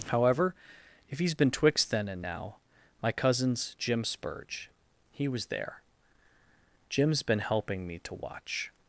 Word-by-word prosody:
However, 130 +10 +4 0.5
if 140 - -8
he's 175 -2 +2
been 145 -4 +5
'twixt 155 +3 +5
then 105 -3 0
and 95 -2 -8
now, 85 -2 -7 0.5
my 115 +1 +2
cousins 130 -1 +2
Jim 120 -1 0
Spurge, 110 - -6 0.4
he 140 0 -2
was 120 -6 -3
there. - - -6 1.1
Jim's 145 +1 +3
been 110 -2 +2
helping 100 -3 -2
me 85 -1 -9
to - - -8
watch. - - -6
120 Hz, 140 wpm, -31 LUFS, 105-140 Hz, 1.1 s, been